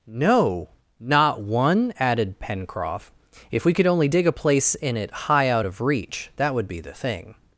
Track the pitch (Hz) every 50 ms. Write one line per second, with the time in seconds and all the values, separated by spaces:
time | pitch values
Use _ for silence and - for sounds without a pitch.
0 | _ 110 110 120 147 190 247 247 170 107 90 87 80 - - _ _ _ _ _
1 | 113 123 143 147 151 151 - 110 104 101 110 120 131 147 180 214 247 247 - -
2 | 135 127 117 117 110 95 95 _ - - 104 95 92 - - - 87 80 85 90
3 | - - _ _ _ _ _ - - _ - 117 - 170 170 - 180 180 180 170
4 | 151 143 143 180 175 170 - - - 151 143 139 135 - - - 160 139 120 110
5 | 101 - - - - - 151 143 135 131 120 113 104 95 95 - 117 139 147 113
6 | 90 - - - - - _ - 139 147 135 120 107 95 92 85 76 71 - -
7 | - 131 107 85 - 104 - _ _ _ _